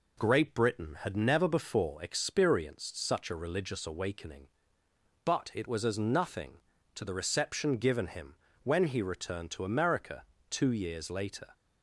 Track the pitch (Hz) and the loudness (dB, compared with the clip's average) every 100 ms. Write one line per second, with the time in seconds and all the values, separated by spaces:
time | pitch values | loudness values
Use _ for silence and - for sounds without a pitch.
0 | _ _ 107 135 156 - 117 - 76 71 | _ _ 4 4 4 4 2 2 -10 -6
1 | - 98 113 156 180 156 - 113 80 73 | -4 0 2 4 4 0 0 0 0 -4
2 | - - - - 180 110 76 - - - | -8 -4 0 4 6 4 0 -10 -12 -8
3 | - 117 - 82 85 92 95 98 - 80 | -2 -4 -2 -6 -2 -4 -4 -6 -6 -4
4 | 95 98 82 71 69 _ _ _ _ _ | -4 -4 -12 -14 -20 _ _ _ _ _
5 | _ _ - 170 - 120 110 113 113 104 | _ _ 0 0 0 -8 -2 0 2 2
6 | 107 147 175 - 69 - _ _ _ - | 2 2 0 -6 -10 -14 _ _ _ -10
7 | 107 92 - - 147 - 151 120 123 120 | -6 -4 0 0 0 -2 0 2 2 2
8 | 90 90 71 - _ _ 120 165 175 123 | -2 -8 -12 -18 _ _ 0 2 2 2
9 | 92 87 - 87 85 - 95 123 170 147 | -2 -4 -4 -6 -6 -4 -2 2 2 2
10 | - 65 - _ _ - 135 113 87 82 | -2 -14 -14 _ _ 0 2 2 -2 -4
11 | - 92 101 - - - _ _ | -6 -4 -4 -6 -16 -20 _ _